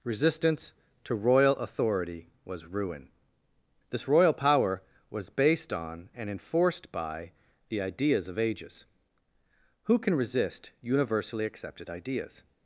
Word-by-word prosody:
Resistance 155 Hz, +6 st, +1 dB, 0.3 s
to -, -, -4 dB
royal 130 Hz, +5 st, +6 dB
authority 85 Hz, -6 st, -3 dB
was 90 Hz, -3 st, -10 dB
ruin. 85 Hz, -7 st, -6 dB, 0.8 s
This -, -, -5 dB
royal 160 Hz, +3 st, +7 dB
power 140 Hz, -11 st, +3 dB, 0.3 s
was -, -, -7 dB
based 155 Hz, +3 st, +3 dB
on 85 Hz, +2 st, -7 dB
and 115 Hz, -3 st, -7 dB
enforced 165 Hz, -, 0 dB
by 80 Hz, +2 st, -7 dB, 0.4 s
the 110 Hz, -3 st, -2 dB
ideas 95 Hz, -, 0 dB
of 95 Hz, +4 st, -7 dB
ages. 115 Hz, -1 st, -3 dB, 1.0 s
Who 230 Hz, +3 st, +4 dB
can 210 Hz, -6 st, +1 dB
resist 125 Hz, -6 st, -2 dB
universally 115 Hz, -4 st, 0 dB
accepted 110 Hz, -, -9 dB
ideas? 90 Hz, +10 st, -6 dB
115 Hz, 120 wpm, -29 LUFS, 95-145 Hz, 1.0 s, royal